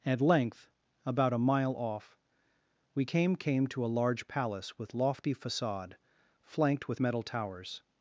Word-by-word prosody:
At 130 -2 +1
length, 140 - +4 0.4
about 130 0 +3
a 120 - +1
mile 130 +2 +3
off, 110 -3 -6 0.8
we 135 - +2
came 170 +7 +3
came 135 -5 +1
to 130 -2 -3
a 115 0 -1
large 120 -2 +1
palace 110 -9 -4
with 115 -1 -10
lofty 135 +3 +1
facade, 100 -7 -4 0.4
flanked 145 -3 +1
with 120 +1 -3
metal 120 -3 +1
towers. 100 -6 -6
125 Hz, 150 wpm, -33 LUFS, 115-135 Hz, 0.8 s, length